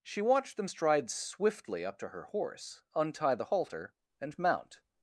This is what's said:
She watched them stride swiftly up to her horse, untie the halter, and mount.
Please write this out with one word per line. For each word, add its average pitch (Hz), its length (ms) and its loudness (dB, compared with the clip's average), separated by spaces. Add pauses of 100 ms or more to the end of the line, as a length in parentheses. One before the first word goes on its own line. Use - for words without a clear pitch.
She - 180 -6
watched 254 360 4
them 202 100 -2
stride 151 460 2
swiftly 143 720 -2
up 98 140 -4
to 104 100 -8
her - 160 -10
horse, - 600 -6 (120)
untie 156 400 2
the 107 100 -2
halter, 107 520 -2 (260)
and 147 180 -8
mount. 165 440 0 (200)